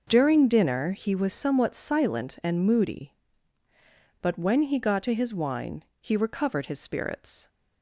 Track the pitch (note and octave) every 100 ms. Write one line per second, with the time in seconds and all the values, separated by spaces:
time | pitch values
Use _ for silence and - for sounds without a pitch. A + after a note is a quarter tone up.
0 | _ A#3 C#4+ D#4 C4 A3+ E3 B2+ D3+ G3
1 | - F#3+ F#3+ - C#4+ C4+ A#3+ - - D4+
2 | B3+ A#2 C3 - E3+ F3 G3 A#3 E3 -
3 | D3 _ _ _ _ _ _ _ _ _
4 | _ _ F3+ F3 F3 C4 C#4+ C#4 A3 G3
5 | B3 A3+ B3 G3+ D3 B2 A#2 D3+ _ _
6 | - G#3+ A3 - D4 C#3+ C#3 C#3+ - -
7 | - - - - - _ _ _